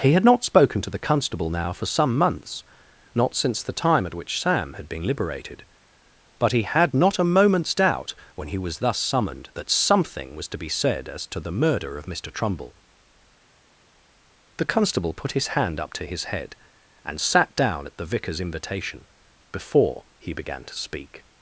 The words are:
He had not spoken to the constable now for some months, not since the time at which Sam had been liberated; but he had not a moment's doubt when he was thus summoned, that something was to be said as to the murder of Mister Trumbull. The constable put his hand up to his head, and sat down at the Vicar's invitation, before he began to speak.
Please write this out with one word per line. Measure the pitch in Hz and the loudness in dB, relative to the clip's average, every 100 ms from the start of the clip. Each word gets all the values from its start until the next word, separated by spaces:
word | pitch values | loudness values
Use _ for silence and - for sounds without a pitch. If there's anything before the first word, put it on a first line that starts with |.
He | 135 | 6
had | 175 | 6
not | 226 247 | 6 6
spoken | - 185 143 - | 6 6 6 4
to | - | -2
the | 82 | -6
constable | - 147 - 82 82 | 0 0 0 -2 -2
now | 85 85 | 0 -2
for | 87 | -4
some | - - 147 120 | -2 0 2 2
months, | 175 - - - - - - _ _ | 2 0 -10 -14 -16 -20 -20 _ _
not | 117 123 | 0 0
since | - 135 107 | 2 -2 -2
the | - | -6
time | - 165 151 87 | 0 2 2 2
at | |
which | 85 80 - | -6 -8 -4
Sam | - 160 73 | 0 0 -2
had | 87 76 | -10 -10
been | 82 | -4
liberated; | 90 139 87 69 - - - _ _ _ _ _ _ _ | -2 -2 -4 -4 -10 -16 -18 _ _ _ _ _ _ _
but | 117 | 2
he | 123 | 2
had | 107 156 170 | 2 2 4
not | 131 185 202 | 4 4 4
a | |
moment's | 175 180 202 185 160 | 4 6 6 4 0
doubt | - 190 67 - - - | 2 2 2 -6 -14 -16
when | - 76 | -10 -6
he | 98 | -2
was | 90 80 | -2 0
thus | 123 - | 0 0
summoned, | - 131 101 65 65 | 0 0 0 -4 -12
that | - - | -12 -2
something | - - 196 - - 65 | 0 4 4 2 -6 -10
was | 76 - | -10 -8
to | 85 | -8
be | 80 | -6
said | - 139 78 65 | -2 0 -2 -6
as | 73 - | -10 -8
to | 92 | -8
the | 82 | -4
murder | 92 160 110 71 73 | 0 0 0 -4 -8
of | - | -8
Mister | 87 - | -10 -10
Trumbull. | - 110 82 64 - _ _ _ _ _ _ _ _ _ _ _ _ _ _ _ _ _ - | -4 -2 -2 -8 -16 _ _ _ _ _ _ _ _ _ _ _ _ _ _ _ _ _ -6
The | |
constable | 160 - 208 - 85 | 0 2 2 2 -2
put | - - | -4 -4
his | 139 - | -2 -2
hand | 147 98 80 | 0 0 -2
up | 78 | -6
to | - 90 | -8 -8
his | 87 | -6
head, | - 85 65 - - _ _ _ | -6 -6 -6 -14 -20 _ _ _
and | - 76 | -10 -6
sat | - 180 165 | 2 2 2
down | - 127 78 | 2 0 0
at | 71 - | -8 -10
the | 80 | -4
Vicar's | 117 - 80 | -4 -4 -6
invitation, | 90 80 - 98 - - - _ _ _ _ | -4 -6 -6 -6 -8 -12 -20 _ _ _ _
before | - - 151 92 62 - _ | -12 2 4 4 -2 -14 _
he | - | -10
began | 80 - 67 | -8 -8 -10
to | - | -10
speak. | - - 71 69 - _ _ | -12 -10 -10 -12 -20 _ _